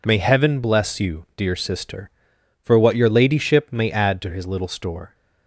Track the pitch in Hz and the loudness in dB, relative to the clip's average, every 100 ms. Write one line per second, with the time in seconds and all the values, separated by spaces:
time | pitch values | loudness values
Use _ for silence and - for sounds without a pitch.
0 | 104 107 90 131 151 139 120 107 101 - | 0 0 2 2 2 0 0 0 0 -4
1 | 95 80 - - 95 87 - 90 - - | -4 -6 -14 -6 -4 -4 -6 -8 -8 -14
2 | 101 _ _ _ _ _ - 113 113 117 | -16 _ _ _ _ _ 2 4 4 4
3 | 117 113 131 147 - 147 - 117 110 107 | 2 4 4 2 2 0 0 -4 -2 0
4 | 101 92 92 90 90 95 92 - 92 82 | 0 -2 -6 -8 -6 -6 -6 -8 -8 -8
5 | 87 _ _ _ | -14 _ _ _